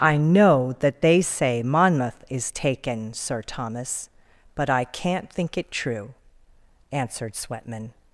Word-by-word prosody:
'I 155 -1 +6
know 155 -5 +6
that 145 +1 0
they 165 +1 +7
say 130 -9 +1
Monmouth 140 -2 +2
is 130 -3 -3
taken, 120 -5 -3
Sir 115 0 -4
Thomas, 120 +2 -7 0.5
but 145 -1 -2
I 125 -2 +3
can't 180 +8 -4
think 180 -2 -5
it 180 - -5
true,' 115 -2 -5 0.8
answered 120 -5 -5
Swetman. 110 -2 -9
130 Hz, 135 wpm, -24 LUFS, 120-160 Hz, 0.8 s, they